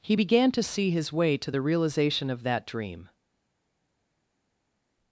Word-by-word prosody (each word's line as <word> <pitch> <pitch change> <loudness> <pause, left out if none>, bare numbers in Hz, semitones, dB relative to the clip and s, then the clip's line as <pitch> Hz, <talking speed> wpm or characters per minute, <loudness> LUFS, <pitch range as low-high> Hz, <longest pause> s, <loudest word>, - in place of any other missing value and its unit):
He 215 - +2
began 235 +5 +4
to 235 - 0
see 195 -1 -1
his 160 -3 -2
way 160 -1 +2
to 150 - -7
the 135 -1 -2
realization 150 -2 0
of 125 -2 -7
that 120 -5 -2
dream. 95 -6 -9
150 Hz, 140 wpm, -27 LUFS, 130-180 Hz, -, began